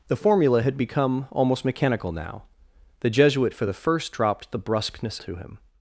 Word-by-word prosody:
The -, -, 0 dB
formula 150 Hz, -, +4 dB
had 135 Hz, +2 st, -1 dB
become 130 Hz, +2 st, -1 dB
almost 130 Hz, -1 st, 0 dB
mechanical 125 Hz, -, -1 dB
now. 80 Hz, -2 st, -10 dB, 0.6 s
The 120 Hz, -, +1 dB
Jesuit 135 Hz, +2 st, +4 dB
for 115 Hz, -, -4 dB
the 100 Hz, -, -3 dB
first 160 Hz, -, -2 dB
dropped 105 Hz, -3 st, -2 dB
the 120 Hz, -, -5 dB
brusqueness 110 Hz, +1 st, -4 dB
to -, -, -11 dB
him. -, -, -16 dB
130 Hz, 175 wpm, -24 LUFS, 110-135 Hz, 0.6 s, formula